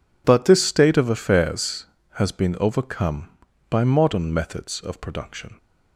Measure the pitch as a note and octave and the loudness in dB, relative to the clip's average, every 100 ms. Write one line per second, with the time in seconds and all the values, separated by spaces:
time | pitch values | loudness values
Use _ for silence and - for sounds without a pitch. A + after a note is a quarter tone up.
0 | _ _ - B2 - F#3 - - D3+ D#3 | _ _ 2 4 6 4 4 2 4 4
1 | A#2+ A2 - F#2 D#2+ - - - - _ | 0 -4 2 2 2 -4 -8 -10 -16 _
2 | _ - G2 - F#2 F2 G#2+ A#2+ - - | _ -4 -4 0 -4 0 -2 -2 -6 -4
3 | F2 D2 E2 _ _ _ _ A2+ B2 C#3 | -4 -4 -12 _ _ _ _ 0 2 2
4 | D#3 F#2+ D#2+ D#2+ - - - - - - | 2 0 -2 -4 -4 -12 -12 -12 -12 -12
5 | - D#2+ - - - - _ _ _ | -10 -12 -12 -16 -18 -20 _ _ _